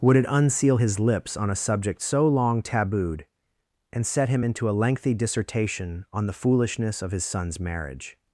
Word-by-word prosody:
Would 130 +2 +7
it 130 -2 +6
unseal 140 -1 +4
his 110 -4 +1
lips 110 -3 0
on 105 -1 -2
a 100 - -2
subject 105 -1 -1
so 150 +2 +3
long 120 -5 +2
tabooed, 95 -8 -2 0.7
and 115 -1 -2
set 135 +2 +1
him 125 -1 +1
into 115 -1 -1
a 105 - 0
lengthy 125 +3 +1
dissertation 110 -5 -3
on 105 -1 -2
the 100 - -4
foolishness 115 -2 0
of 95 +1 -7
his 95 -3 -2
son's 90 -3 -4
marriage? 80 -7 -8
110 Hz, 180 wpm, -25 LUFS, 95-125 Hz, 0.7 s, Would